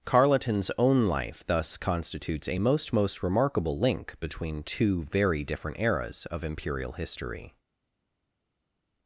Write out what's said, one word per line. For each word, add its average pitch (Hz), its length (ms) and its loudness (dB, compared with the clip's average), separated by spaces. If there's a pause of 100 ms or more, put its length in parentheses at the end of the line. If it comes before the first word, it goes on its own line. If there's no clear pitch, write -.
Carleton's 127 760 4
own 127 260 4
life 67 400 -2
thus 82 320 0
constitutes 85 720 -2
a 82 100 -2
most 123 380 0
most 104 280 2
remarkable 92 560 0
link 87 440 0
between 78 420 -6
two 95 400 2
very 87 400 0
different 73 340 -6
eras 82 540 -2
of 82 100 -4
Imperial 71 520 -4
history. - 600 -8 (1500)